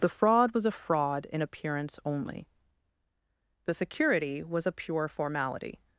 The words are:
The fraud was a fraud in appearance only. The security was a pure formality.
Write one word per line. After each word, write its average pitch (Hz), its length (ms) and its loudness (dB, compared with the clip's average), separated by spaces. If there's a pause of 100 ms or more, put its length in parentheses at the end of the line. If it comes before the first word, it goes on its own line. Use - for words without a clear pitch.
The 175 80 4
fraud 226 460 6
was 220 120 0
a 220 60 4
fraud 143 540 0
in 156 160 -4
appearance 147 640 -4
only. 147 420 -4 (1160)
The 170 80 0
security 165 680 0
was 165 240 -4
a 185 60 2
pure 156 380 -2
formality. 143 720 -4 (180)